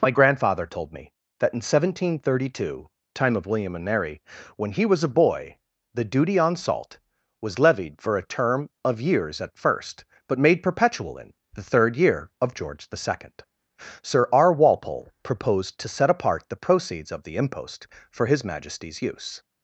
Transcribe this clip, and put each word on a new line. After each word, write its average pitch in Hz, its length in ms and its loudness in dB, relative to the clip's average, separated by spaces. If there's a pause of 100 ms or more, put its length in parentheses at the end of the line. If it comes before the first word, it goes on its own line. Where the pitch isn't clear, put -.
My 131 80 4
grandfather 131 560 2
told 82 260 -10
me 69 220 -16 (240)
that - 160 0
in 120 80 -4
seventeen 175 560 0
thirty 131 480 -2
two 69 240 -10 (240)
(time 127 220 2
of 90 100 -4
William 98 300 -2
and 85 100 -8
Mary), 92 340 -4 (360)
when 104 160 -4
he 165 120 0
was 190 200 2
a 131 120 -4
boy, 78 440 2 (340)
the 120 100 -2
duty 151 360 2
on 170 160 2
salt - 420 -6 (420)
was 98 200 -8
levied 98 420 4
for 107 160 -2
a - 80 -4
term 131 460 -2 (120)
of 123 160 0
years 113 400 0
at - 200 -10
first, - 440 -2 (240)
but 127 120 -2
made 165 260 4
perpetual 180 540 -2
in - 160 -18 (200)
the 104 100 -14
third 117 340 2
year 135 320 0 (100)
of 123 140 -2
George - 340 -12
the 104 100 -12
Second. - 460 -8 (580)
Sir - 300 0
R. 160 220 6
Walpole 104 560 2 (120)
proposed 101 580 -2
to 120 100 -10
set 143 200 2
apart 104 380 0
the - 80 -10
proceeds 90 560 -2
of 78 120 -12
the 80 120 -12
impost 120 500 -6 (240)
for - 160 -4
his 139 160 2
majesty's 80 600 -10
use. - 420 -8 (200)